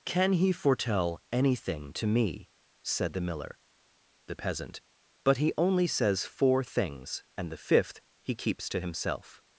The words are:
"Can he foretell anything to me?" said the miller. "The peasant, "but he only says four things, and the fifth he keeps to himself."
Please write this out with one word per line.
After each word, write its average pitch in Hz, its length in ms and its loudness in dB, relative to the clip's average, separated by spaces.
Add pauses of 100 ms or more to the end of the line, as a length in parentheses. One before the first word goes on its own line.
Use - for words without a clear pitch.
"Can 190 280 0
he 185 180 4
foretell 101 680 2 (100)
anything 95 600 0
to - 140 -2
me?" 110 420 0 (340)
said - 320 -4
the 92 80 -2
miller. 85 360 -6 (720)
"The - 80 -8
peasant, 80 440 -6 (440)
"but 135 140 4
he 151 180 2
only 180 300 2
says 104 380 0
four 131 380 2
things, 71 640 -4 (120)
and 90 140 -4
the 78 60 -8
fifth - 440 2 (220)
he 123 120 -4
keeps - 340 -4
to 95 120 -2
himself." 85 640 -6 (160)